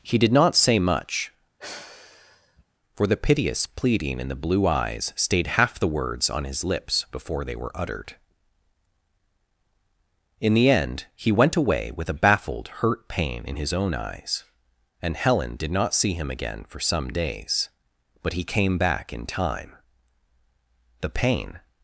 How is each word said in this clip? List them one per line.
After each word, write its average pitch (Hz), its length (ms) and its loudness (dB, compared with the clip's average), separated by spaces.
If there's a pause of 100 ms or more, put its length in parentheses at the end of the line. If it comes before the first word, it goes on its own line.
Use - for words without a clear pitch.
He - 140 0
did 113 160 4
not 143 220 6
say 113 240 4
much, - 520 -2 (1600)
for 104 100 4
the 98 100 2
piteous 117 500 2
pleading 78 540 0
in 65 80 -6
the 65 80 -6
blue 87 300 2
eyes 57 500 0
stayed 87 320 2
half - 300 2
the 98 100 0
words 64 420 -2
on 71 140 -4
his 67 200 -6
lips - 480 -2
before 71 320 -6
they 62 120 -6
were 60 200 -8
uttered. 55 400 -8 (2250)
In 110 140 4
the 120 160 6
end 71 360 0 (100)
he - 160 0
went 123 240 4
away 71 360 2
with 82 160 -6
a 76 120 -4
baffled, 85 480 2
hurt - 400 -2
pain 60 380 -4
in 67 120 -6
his 73 180 -4
own 92 200 0
eyes, 53 500 -6 (580)
and 82 160 -4
Helen 80 380 0
did 76 160 -4
not 98 220 0
see 101 200 2
him 80 160 -4
again 57 380 -8
for - 120 -14
some 71 300 -2
days. 67 600 -4 (520)
But 87 120 -2
he 82 100 -4
came 95 340 2
back 82 360 -2
in 58 120 -8
time. - 480 -4 (1300)
The 78 80 -4
pain 95 500 -2 (240)